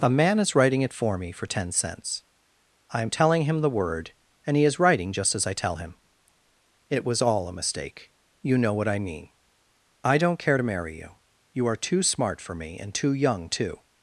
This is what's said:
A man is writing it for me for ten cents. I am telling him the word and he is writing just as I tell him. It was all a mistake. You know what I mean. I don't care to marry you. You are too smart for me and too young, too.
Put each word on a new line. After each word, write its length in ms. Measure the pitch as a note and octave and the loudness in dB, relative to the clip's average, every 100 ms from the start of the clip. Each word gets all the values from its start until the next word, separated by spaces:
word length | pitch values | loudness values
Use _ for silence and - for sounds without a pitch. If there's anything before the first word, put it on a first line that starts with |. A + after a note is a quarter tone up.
A 60 | B2 | 4
man 300 | C3+ E3+ G#3+ | 4 4 2
is 160 | G3+ | 2
writing 260 | C#3+ C3 C3 | 4 4 2
it 120 | C3+ | -2
for 220 | - A2+ | -2 -2
me 160 | F#2 F2 | -2 -6
for 140 | - | -8
ten 260 | G2+ - F2+ | -6 -4 -2
cents. 520 | - E2+ E2+ - - _ _ _ _ _ _ _ | -2 -2 -8 -8 -8 _ _ _ _ _ _ _
I 140 | B2 | -4
am 80 | A2+ | -4
telling 320 | - D#3+ E3 | 2 4 4
him 180 | D3 D#3+ | 2 2
the 80 | D3+ | 0
word 440 | A2+ F2 E2 E2 _ _ _ - | 0 -2 -4 -8 _ _ _ 0
and 100 | D3 | 4
he 80 | |
is 140 | D3 C#3 | 4 4
writing 340 | F3+ C3+ F2+ | 4 4 -2
just 220 | G2 F#2+ | -2 -2
as 100 | A2 | -2
I 80 | G2 | -2
tell 220 | F#2+ F#2+ | -2 -2
him. 180 | E2+ E2+ - _ _ _ _ _ _ _ _ _ | -4 -8 -12 _ _ _ _ _ _ _ _ _
It 160 | C3+ | -2
was 160 | B2+ A2+ | 0 0
all 260 | A#2+ G#2+ F2+ | 2 2 -2
a 60 | |
mistake. 580 | F2+ - - C#2 - - _ _ _ | -6 -6 -6 -10 -14 -20 _ _ _
You 160 | C#3 B2+ | 2 4
know 160 | A#2 | 4
what 140 | G#2 G#2 | 2 0
I 100 | G2+ | -2
mean. 320 | F#2+ D#2 - _ _ _ _ _ _ _ | -4 -10 -14 _ _ _ _ _ _ _
I 140 | B2 D3 | 0 2
don't 220 | F3 E3+ | 2 0
care 180 | - | 2
to 80 | C3+ | 2
marry 340 | B2 F#2 E2 D#2+ | 2 -2 -6 -10
you. 180 | E2 - _ _ _ | -16 -20 _ _ _
You 140 | C3+ A#2+ | -2 -2
are 80 | |
too 260 | A2 - F3+ | -2 -2 0
smart 380 | F3+ - A2+ F2 | 0 0 -2 -4
for 160 | - | -10
me 240 | E2+ D#2+ E2+ | -10 -10 -10
and 160 | G2+ | -8
too 180 | - C#3+ | -2 -2
young, 360 | C#3 C#3 G2+ E2 | 2 2 0 -4
too. 320 | - G#2 D2 _ _ | -4 -4 -6 _ _